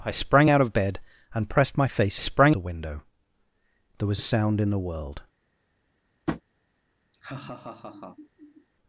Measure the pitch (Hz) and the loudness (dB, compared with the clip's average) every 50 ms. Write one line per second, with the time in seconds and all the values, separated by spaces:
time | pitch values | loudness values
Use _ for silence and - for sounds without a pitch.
0 | - 110 101 - - - - 139 151 151 147 139 135 113 - 110 95 98 95 - | -4 -2 -2 -2 0 4 4 6 6 6 6 4 2 2 2 0 0 0 -4 -8
1 | - - _ _ _ _ - 117 107 - - 151 139 - - - 139 120 - - | -14 -18 _ _ _ _ -6 -4 -4 0 2 2 2 2 2 0 -2 0 0 0
2 | 104 101 - - - - - - 139 147 151 98 87 90 85 82 80 78 76 76 | 0 0 2 0 0 0 4 4 4 4 4 2 -2 -8 -10 -8 -8 -10 -10 -10
3 | - _ _ _ _ _ _ _ _ _ _ _ _ _ _ _ _ _ _ _ | -14 _ _ _ _ _ _ _ _ _ _ _ _ _ _ _ _ _ _ _
4 | 107 101 101 - - - - 110 107 107 107 104 104 101 101 98 92 87 82 78 | -4 -2 0 0 2 2 2 2 2 2 0 0 0 0 -2 -2 -4 -6 -8 -8
5 | 73 69 71 - - _ _ _ _ _ _ _ _ _ _ _ _ _ _ _ | -10 -10 -12 -16 -18 _ _ _ _ _ _ _ _ _ _ _ _ _ _ _
6 | _ _ _ _ _ - - - _ _ _ _ _ _ _ _ _ _ _ _ | _ _ _ _ _ -8 -8 -8 _ _ _ _ _ _ _ _ _ _ _ _
7 | _ _ _ _ - - 135 - - - 127 120 - 120 107 - - 107 - - | _ _ _ _ -16 -14 -14 -14 -12 -14 -16 -14 -14 -16 -16 -16 -18 -18 -16 -16
8 | - 92 92 - 302 _ _ _ 302 - _ 302 _ _ _ _ _ | -18 -18 -18 -20 -20 _ _ _ -20 -20 _ -20 _ _ _ _ _